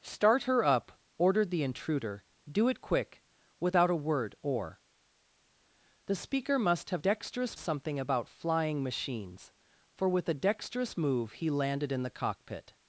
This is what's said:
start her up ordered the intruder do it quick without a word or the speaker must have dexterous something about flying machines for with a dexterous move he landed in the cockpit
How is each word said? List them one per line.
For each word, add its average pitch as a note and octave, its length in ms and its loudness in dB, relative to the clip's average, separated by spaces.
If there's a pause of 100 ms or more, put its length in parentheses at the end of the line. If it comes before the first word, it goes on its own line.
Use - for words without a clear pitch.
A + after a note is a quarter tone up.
start A3+ 400 4
her B3+ 200 2
up C#3 300 2 (260)
ordered F#3 320 4
the E3+ 100 0
intruder B2+ 600 -4 (280)
do G#3+ 160 2
it B3+ 140 -2
quick - 400 -2 (380)
without F3 320 4
a E3 100 0
word C#3+ 400 -2
or A2+ 380 -4 (1300)
the G3 80 -2
speaker C4+ 420 -2
must F3+ 320 0
have D#3 140 -4
dexterous G#3+ 600 -2
something D3 420 -4
about C3 300 -2
flying D#3+ 560 -2
machines A2+ 680 -6 (400)
for F#3+ 160 -2
with F3+ 220 2
a D3+ 60 0
dexterous G#3+ 600 -2
move C3 360 0
he D#3+ 180 -4
landed C#3+ 420 0
in B2+ 120 -2
the B2+ 80 -4
cockpit - 600 -6 (140)